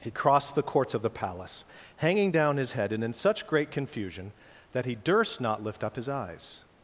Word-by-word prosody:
He 115 - -8
crossed 140 +4 +4
the - - +3
courts - - +1
of - - -2
the - - 0
palace, - - -7 0.3
hanging 190 +5 +4
down 150 -3 +4
his 130 -3 -1
head, 105 -4 -1
and 110 +1 -2
in 115 +1 -3
such 205 - +1
great 150 -1 +2
confusion, 105 - -7 0.4
that 125 0 -2
he 125 -2 -3
durst 190 - +2
not 110 -2 -1
lift 110 0 -7
up 105 - -4
his 125 +1 -7
eyes. 140 -5 -7
130 Hz, 210 wpm, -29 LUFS, 110-150 Hz, 0.4 s, crossed